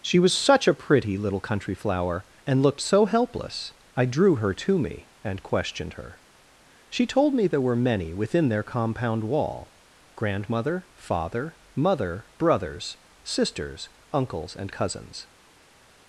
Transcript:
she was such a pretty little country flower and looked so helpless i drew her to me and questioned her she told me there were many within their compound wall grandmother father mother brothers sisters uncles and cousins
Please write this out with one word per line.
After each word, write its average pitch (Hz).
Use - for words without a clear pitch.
she -
was 180
such -
a 196
pretty 107
little 101
country 101
flower 90
and 135
looked 139
so 202
helpless -
i 127
drew 147
her 104
to 196
me -
and 98
questioned -
her -
she -
told 277
me 226
there 147
were 127
many 110
within 120
their 104
compound 113
wall 120
grandmother 113
father 107
mother 127
brothers 104
sisters -
uncles 123
and 98
cousins -